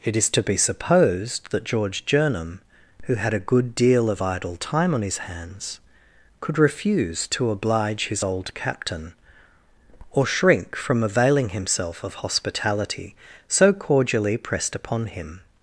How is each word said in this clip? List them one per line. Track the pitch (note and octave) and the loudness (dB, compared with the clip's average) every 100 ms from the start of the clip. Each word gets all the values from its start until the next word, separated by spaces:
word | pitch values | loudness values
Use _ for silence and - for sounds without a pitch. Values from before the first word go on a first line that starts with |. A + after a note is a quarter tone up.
It | - | 0
is | A2 - | 0 2
to | - | 0
be | G#2+ G2 | 0 0
supposed | - G2 - F3+ C3+ F2+ A2+ - - | 0 -2 2 6 6 2 -6 -8 -4
that | - | -6
George | - A2+ G2+ - | -2 -2 -2 -4
Jernam, | - C#3+ D3+ F#2+ E2 F#2 _ _ _ - | 0 2 2 -2 -6 -12 _ _ _ -14
who | - | -4
had | A#2 A2+ | -2 0
a | G#2+ | -2
good | - B2 B2 | 2 2 2
deal | A#2 B2 B2 A2+ | 2 4 6 2
of | F#2 | 0
idle | F#2+ F#2 F2 F2 | -2 -2 -6 -8
time | - D3+ F3+ | -4 0 0
on | C3+ | 0
his | G2+ - | -2 -6
hands, | - E2+ E2+ F#2+ - - _ _ _ _ _ _ | -8 -10 -12 -12 -12 -14 _ _ _ _ _ _
could | - D3+ | -4 4
refuse | D3 - G#3 G3+ F2+ E2 - | 4 4 0 0 0 -4 -6
to | - A#2+ | -2 -2
oblige | G2+ A2 A2 G#2+ G#2+ - | 0 0 0 0 -4 -4
his | G#2 | -2
old | G2 F#2 F2+ | -2 -2 -6
captain, | - - - - E2+ D#2+ - _ - _ _ _ _ _ - - | -6 -6 -6 -8 -8 -10 -16 _ -20 _ _ _ _ _ -20 -4
or | - | 0
shrink | B2+ - F#3 A#2+ - | 0 4 4 4 2
from | - - A#2+ | -10 0 2
availing | A2 A2 B2+ C#3+ A#2 | 2 4 4 4 0
himself | G2+ F#2+ - F2 E2+ | -4 -4 -4 -4 -8
of | G2 | -10
hospitality | - F#2+ - G2 - A2 G#2 G2+ - F#2 - - - _ | -8 -4 -2 -2 -2 -2 0 -2 -6 -12 -16 -20 -20 _
so | - G3 | 4 6
cordially | G3 - C#3 A#2+ A#2 G#2 A2+ | 4 2 4 4 2 2 -2
pressed | - A2 - | -2 -4 -4
upon | - - A#2 A2 | -6 -4 -4 -2
him. | F#2 D#2 F2 _ _ | -8 -12 -14 _ _